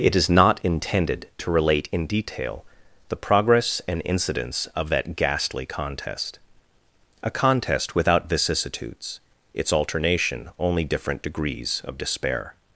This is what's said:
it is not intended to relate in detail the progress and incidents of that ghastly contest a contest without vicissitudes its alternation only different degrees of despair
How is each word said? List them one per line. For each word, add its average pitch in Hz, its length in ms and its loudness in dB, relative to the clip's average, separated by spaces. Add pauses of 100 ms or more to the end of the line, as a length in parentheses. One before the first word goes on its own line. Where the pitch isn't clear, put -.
it 87 140 4
is 87 160 2
not 92 320 8
intended 85 640 0 (100)
to - 140 -4
relate 78 400 4
in 82 160 0
detail 64 580 -4 (440)
the 110 60 -2
progress 113 720 4
and 85 160 -2
incidents 67 720 -2
of 80 140 -2
that 71 260 0
ghastly 71 520 -2
contest - 720 -8 (840)
a - 80 -4
contest 127 640 0
without 85 340 2
vicissitudes - 920 -4 (340)
its - 180 -2
alternation 78 840 0
only 87 260 2
different 71 380 -2
degrees 73 640 -4
of 67 140 -8
despair 64 560 -4 (200)